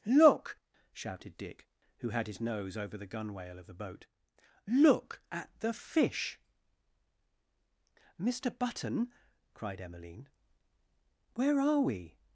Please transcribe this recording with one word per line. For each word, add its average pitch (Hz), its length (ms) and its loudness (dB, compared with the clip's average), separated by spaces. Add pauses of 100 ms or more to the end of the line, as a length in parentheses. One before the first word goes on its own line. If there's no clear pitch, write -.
"Look!" 262 540 6 (320)
shouted 95 460 -10
Dick, - 320 -12 (300)
who 120 100 -4
had 110 160 -2
his 104 160 -8
nose 104 340 -4
over 104 220 -8
the 98 80 -10
gunwale 95 540 -10
of 87 80 -18
the 90 120 -16
boat. 95 280 -10 (580)
"Look 262 560 4 (100)
at 170 280 -10
the 226 140 -2
fish!" - 680 -2 (1800)
"Mister 240 320 -2
Button," 233 640 -4 (400)
cried 98 260 -8
Emmeline, 87 480 -12 (1080)
"where 277 260 2
are 294 200 4
we?" 98 360 -2 (180)